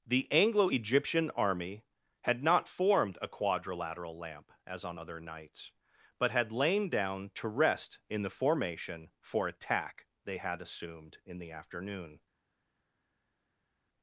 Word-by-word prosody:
The 125 Hz, +3 st, +2 dB
Anglo 205 Hz, +4 st, +6 dB
Egyptian 140 Hz, +5 st, +2 dB
army 95 Hz, +2 st, -1 dB, 0.4 s
had 120 Hz, +2 st, +1 dB
not 170 Hz, +3 st, +5 dB
formed 185 Hz, -, +3 dB
a -, -, -3 dB
quadrilateral 80 Hz, +1 st, -3 dB
lamp, 80 Hz, -3 st, -12 dB
as 90 Hz, +1 st, -8 dB
on 85 Hz, -2 st, -7 dB
other 80 Hz, 0 st, -10 dB
nights, 80 Hz, -2 st, -12 dB, 0.5 s
but -, -, +3 dB
had 120 Hz, -3 st, +1 dB
lain 175 Hz, -, +3 dB
down 95 Hz, -, -2 dB
to 115 Hz, -, -2 dB
rest 105 Hz, -, +2 dB
in 105 Hz, -1 st, -2 dB
the 100 Hz, -, -3 dB
formation 90 Hz, -, -1 dB
for -, -, -1 dB
attack -, -, -3 dB, 0.2 s
they -, -, -5 dB
had 90 Hz, 0 st, -4 dB
assumed 80 Hz, -3 st, -11 dB
in 90 Hz, -1 st, -12 dB
the 85 Hz, -2 st, -11 dB
afternoon. 85 Hz, 0 st, -9 dB
95 Hz, 135 wpm, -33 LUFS, 85-130 Hz, 0.5 s, Anglo